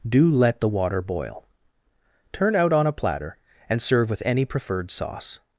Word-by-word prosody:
Do 145 +8 +5
let 120 -3 +3
the 110 - +2
water 95 -2 -1
boil. 90 -1 -8 0.9
Turn 200 +2 +1
out 170 -2 +3
on 150 -1 +4
a 150 - +2
platter 75 - -5 0.3
and 115 +1 -1
serve 120 -3 +3
with 110 -2 -5
any 125 +2 +1
preferred 95 -10 -5
sauce. - - -6
120 Hz, 170 wpm, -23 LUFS, 95-145 Hz, 0.9 s, Do